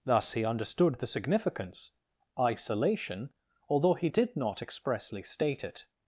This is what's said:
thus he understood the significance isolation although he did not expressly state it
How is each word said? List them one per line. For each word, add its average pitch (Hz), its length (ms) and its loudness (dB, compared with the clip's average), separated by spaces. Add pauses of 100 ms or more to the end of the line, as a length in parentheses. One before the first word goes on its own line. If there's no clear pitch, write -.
thus 117 280 4
he 110 120 2
understood 117 520 2
the 123 100 -4
significance 117 840 -2 (460)
isolation 120 920 -2 (380)
although 151 260 4
he 170 140 0
did 233 300 2
not 113 260 -2
expressly 107 600 -4
state - 420 -2
it - 240 -10 (180)